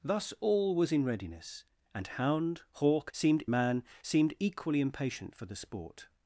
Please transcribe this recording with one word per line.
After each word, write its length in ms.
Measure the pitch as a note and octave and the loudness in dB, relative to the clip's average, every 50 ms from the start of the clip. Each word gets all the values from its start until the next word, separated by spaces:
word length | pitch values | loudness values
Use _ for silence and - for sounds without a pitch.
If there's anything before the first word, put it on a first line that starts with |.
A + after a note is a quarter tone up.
| - | -2
Thus 300 | C#3+ G3 G#3+ - - - _ | -2 -2 -2 -4 -8 -10 _
all 360 | G#3+ G#3+ G#3 G3+ G3 G3 F#3 | 2 2 4 4 4 2 2
was 160 | E3+ E3+ D#3 | 2 2 4
in 140 | E3 D3 C3+ | 4 2 2
readiness, 600 | B2+ A#2 F#2+ F#2+ E2+ E2 E2 - - - - - _ _ _ _ _ _ | 2 0 -2 -4 -10 -10 -12 -16 -16 -18 -18 -20 _ _ _ _ _ _
and 140 | G#2 F#2+ | -10 -8
hound, 540 | - - - B2+ C#3 D3+ D#3 E3 E3 E3+ - - _ _ | -8 -6 -2 0 0 0 0 0 -2 -4 -6 -12 _ _
hawk, 380 | - C#3+ D3 D3+ D#3 - - | 2 4 4 4 4 0 -6
seemed 320 | - - - D#3 D#3 D#3 - - | -6 0 4 4 4 4 2 0
man 320 | A#2+ B2 B2 B2 B2 B2 - - - - | 0 2 2 2 0 -2 -4 -8 -20 -16
seemed 320 | - - - D#3 D#3 D#3 - _ | -8 0 4 4 4 4 2 _
equally 400 | G3 G3+ F3+ - - E3 D3 C#3+ | -4 -4 -2 -4 -4 0 0 2
impatient 540 | C#3 C3+ C#3 - C#3+ C3 - - G2+ - - | 0 0 -2 -4 -6 -6 -4 -6 -12 -14 -12
for 100 | - A#2 | -14 -12
the 100 | F#2+ G2+ | -12 -12
sport. 520 | - - _ - G2 E2 - - - - _ _ _ _ | -12 -12 _ -10 -10 -10 -12 -16 -18 -20 _ _ _ _